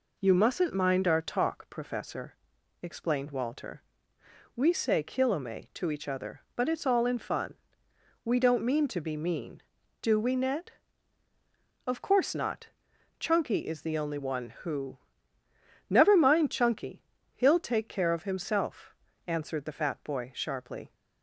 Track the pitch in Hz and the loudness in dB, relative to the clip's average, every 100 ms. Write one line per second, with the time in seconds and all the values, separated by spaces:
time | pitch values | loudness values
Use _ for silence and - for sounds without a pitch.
0 | _ _ 190 185 226 - 359 190 185 185 | _ _ 2 4 2 2 -2 2 2 2
1 | 190 160 - - 147 - - - 143 110 | 2 0 0 0 0 -2 -14 -12 -6 -8
2 | - 135 123 _ _ _ _ _ 175 - | -6 -10 -10 _ _ _ _ _ -14 -6
3 | 170 143 143 139 120 - - - _ _ | -2 -2 -2 -4 -6 -6 -12 -12 _ _
4 | _ _ - - - - 294 349 - 180 | _ _ -20 -20 -16 0 0 0 0 0
5 | 147 - 262 165 127 113 - - 170 147 | 0 0 0 0 -4 -10 -12 -6 -4 -4
6 | - 135 104 - _ - 254 320 269 240 | -4 -6 -6 -10 _ -4 -2 -2 0 2
7 | 240 247 - 151 92 - _ _ _ _ | 2 -2 -2 -2 -2 -10 _ _ _ _
8 | _ _ 226 247 247 247 233 294 285 170 | _ _ 0 4 4 2 2 0 0 -2
9 | 156 151 165 156 113 - _ _ _ _ | -4 -4 -2 -2 -6 -14 _ _ _ _
10 | 233 214 233 254 262 285 - _ _ _ | 0 2 2 0 -2 -4 -8 _ _ _
11 | _ _ _ _ _ _ _ _ - 254 | _ _ _ _ _ _ _ _ -6 -6
12 | - 392 - 147 120 - - _ _ _ | 2 2 2 -2 -2 -4 -14 _ _ _
13 | _ _ - 339 294 190 156 160 160 156 | _ _ 0 0 2 -2 -2 -6 -4 -2
14 | 151 147 135 131 117 - 170 147 135 131 | -2 -4 -4 -4 -6 -8 -6 -4 -6 -12
15 | _ _ _ _ _ _ _ _ _ 196 | _ _ _ _ _ _ _ _ _ 6
16 | 339 392 269 320 294 - 240 226 131 - | 8 8 6 6 2 2 0 0 -6 -12
17 | _ _ _ _ 262 339 - 226 220 - | _ _ _ _ 4 4 2 -2 -2 -2
18 | 175 170 202 190 - 208 135 - - _ | 0 0 -2 -6 -2 0 -2 -6 -20 _
19 | _ _ - 165 151 156 151 - 147 - | _ _ -4 -2 -2 -4 -6 -2 -2 -2
20 | - 139 123 - - 131 - 110 113 _ | -4 -4 -4 -8 -6 -6 -6 -10 -10 _
21 | _ _ | _ _